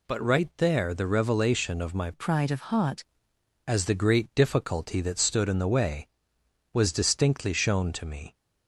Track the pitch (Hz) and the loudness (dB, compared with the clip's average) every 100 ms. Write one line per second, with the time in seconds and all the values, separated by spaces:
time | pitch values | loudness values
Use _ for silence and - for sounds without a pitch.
0 | _ 113 117 139 175 - 170 151 87 87 | _ -4 2 2 0 0 2 2 0 -2
1 | 92 107 113 110 113 123 - 85 85 92 | 0 2 2 2 2 2 -2 -4 -2 -4
2 | 87 - - 156 143 139 - 226 156 - | -6 -6 -2 0 0 -2 -2 0 0 -4
3 | - _ _ _ _ _ - 110 92 98 | -14 _ _ _ _ _ -2 -2 0 0
4 | 104 117 113 - 139 131 - 82 - 95 | 2 2 2 2 2 2 -2 -6 -4 -4
5 | 90 90 - 113 101 95 92 127 95 73 | -2 -2 0 0 0 0 0 0 0 -4
6 | - _ _ _ _ _ _ 120 104 - | -12 _ _ _ _ _ _ 0 0 2
7 | - - 143 135 104 85 - 98 90 - | -2 2 2 2 -2 -2 0 0 0 -4
8 | 80 73 76 _ _ _ | -8 -10 -12 _ _ _